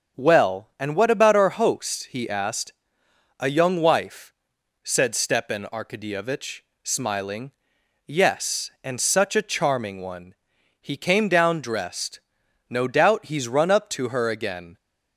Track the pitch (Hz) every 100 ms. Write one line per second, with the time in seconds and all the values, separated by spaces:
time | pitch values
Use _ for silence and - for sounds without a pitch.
0 | _ - 135 165 101 92 - _ 139 156
1 | 226 214 220 208 190 - 226 117 - -
2 | - 131 113 101 101 - - _ _ _
3 | _ _ _ _ 135 143 175 180 160 127
4 | 95 - - _ _ _ _ _ - -
5 | 123 - - 123 - 107 101 110 107 110
6 | 104 98 104 143 - - _ _ - -
7 | 117 101 98 104 139 _ _ _ _ _
8 | - 147 175 95 - - - _ 131 123
9 | - 185 196 220 - - 151 131 104 95
10 | 92 90 90 _ _ _ _ _ - 139
11 | - 196 208 170 170 165 120 107 90 -
12 | - - _ _ _ _ _ 120 127 143
13 | 180 220 - 151 120 135 170 208 - -
14 | 123 123 117 110 107 90 87 101 _ _
15 | _